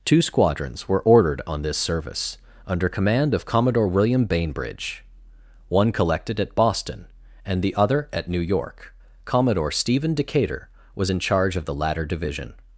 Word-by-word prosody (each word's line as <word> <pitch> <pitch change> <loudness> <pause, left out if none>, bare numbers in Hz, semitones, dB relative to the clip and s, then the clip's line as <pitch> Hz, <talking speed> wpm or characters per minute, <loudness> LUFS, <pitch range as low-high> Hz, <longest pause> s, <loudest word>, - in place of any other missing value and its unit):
Two 155 +2 +5
squadrons 70 - 0
were 95 0 +1
ordered 110 - +6
on 75 -3 -5
this 75 0 -3
service, 80 -7 -3 0.3
under 90 -1 -1
command 115 +11 +1
of - - -1
Commodore 115 -1 +2
William 110 +7 +3
Bainbridge. 85 - -4 0.7
One 100 +5 +3
collected 80 -6 -1
at - - -3
Boston, - - 0 0.4
and 90 -2 -2
the 95 -1 -1
other 135 +9 +2
at - - -5
New 90 0 -2
York. 85 - -4 0.3
Commodore 115 - +1
Stephen 140 +7 +1
Decatur 145 -2 -2 0.3
was 95 -1 -1
in 95 -1 0
charge 95 0 +1
of 80 - -5
the 70 - -5
latter 80 +2 -2
division. 75 - -6
95 Hz, 155 wpm, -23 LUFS, 80-115 Hz, 0.7 s, ordered